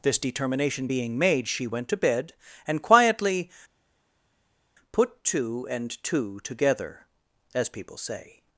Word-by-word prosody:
This 140 - +3
determination 130 0 -2
being 125 -2 -3
made, 135 - +3
she 125 - -2
went 120 +2 -6
to 205 - 0
bed 130 -4 0 0.4
and 155 0 -1
quietly, 205 -6 +6 1.4
"put - - 0
two 120 +2 -1
and 120 -1 -5
two 105 -11 -2
together," 135 +4 -2 0.5
as - - -1
people - - -14
say. - - -10
130 Hz, 125 wpm, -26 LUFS, 120-165 Hz, 1.4 s, quietly